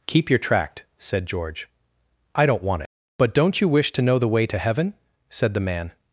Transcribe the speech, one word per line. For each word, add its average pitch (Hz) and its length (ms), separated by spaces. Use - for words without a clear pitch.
Keep - 220
your 123 100
tract," - 460
said 92 280
George." 82 440
I 151 100
don't 117 180
want 92 200
it."'' 69 60
But 117 160
don't 170 280
you 202 60
wish 147 260
to - 80
know 127 180
the 120 80
way 113 200
to 107 100
heaven?" 120 380
said 110 240
the 104 60
man. 87 320